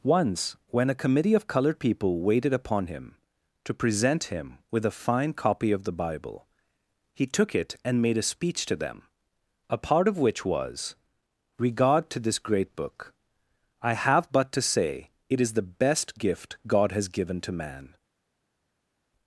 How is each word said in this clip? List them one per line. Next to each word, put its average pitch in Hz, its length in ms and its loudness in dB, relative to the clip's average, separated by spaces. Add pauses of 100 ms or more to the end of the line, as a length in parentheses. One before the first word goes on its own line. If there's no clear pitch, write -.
Once, 139 520 2 (140)
when 123 200 2
a 135 60 0
Committee 147 400 2
of 208 100 2
Coloured 139 320 0
People 98 440 0
waited 120 300 2
upon 107 360 -2
him, 71 320 -12 (480)
to 117 100 -4
present 123 560 0
him 71 280 -8 (120)
with 110 140 -2
a 104 100 0
fine 135 380 0
copy 107 400 2
of 98 100 -2
the 90 160 -6
Bible, 76 480 -6 (640)
he 135 140 -2
took 208 260 0
it 85 300 -2
and 123 180 0
made 117 160 2
a 107 60 0
speech - 440 -4
to 90 100 -2
them, 64 260 -8 (680)
a 120 80 0
part 170 300 2
of 208 100 0
which 131 280 2
was: 67 500 -4 (640)
"regard 127 520 2
to 127 100 -6
this 110 180 -2
great 98 380 0
book, - 360 -10 (680)
I 120 120 0
have 139 360 2
but 135 220 2
to 135 80 0
say, 76 500 -2 (180)
it 131 120 0
is 110 140 0
the 98 140 -2
best 131 480 -2
gift - 480 -4
God 101 280 2
has 101 160 -2
given 90 320 -4
to - 100 -8
man. 67 460 -12 (1300)